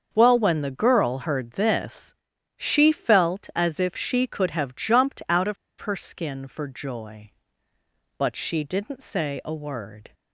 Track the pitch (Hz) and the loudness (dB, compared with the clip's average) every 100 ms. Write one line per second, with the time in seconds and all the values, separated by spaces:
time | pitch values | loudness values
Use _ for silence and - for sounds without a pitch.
0 | _ - 240 247 214 160 143 131 226 247 | _ 4 6 6 2 2 -2 0 2 4
1 | 127 131 160 139 117 - 220 139 - - | 2 -2 -2 -4 -4 -2 0 0 -2 -8
2 | - _ _ _ _ _ - - 302 - | -12 _ _ _ _ _ 0 4 4 2
3 | - 208 170 185 - - 175 156 185 - | 4 4 4 -2 -6 -2 0 0 -2 -2
4 | - 247 254 - 185 156 135 - - 233 | -2 0 0 -2 -2 0 -4 -6 2 4
5 | 269 - - 175 190 202 _ - - 196 | 2 -4 -2 0 0 -6 _ -12 -6 -6
6 | - - 156 135 135 - 139 127 139 120 | -6 -6 -6 -6 -10 -8 -8 -6 -8 -6
7 | 107 107 104 _ _ _ _ _ _ _ | -8 -14 -18 _ _ _ _ _ _ _
8 | _ _ 135 - - 165 151 190 208 269 | _ _ -2 0 -2 -2 0 -4 -4 -10
9 | - 190 151 139 - 156 147 131 104 107 | -6 -4 -2 -4 -6 -6 -4 -6 -8 -14
10 | 104 _ _ | -18 _ _